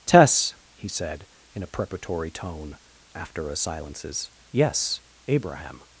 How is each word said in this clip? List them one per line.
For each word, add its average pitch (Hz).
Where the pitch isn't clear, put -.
"Tess!" -
he -
said 78
in 98
a 87
preparatory 87
tone, 78
after 78
a 73
silences. 76
"Yes, -
Abraham." 78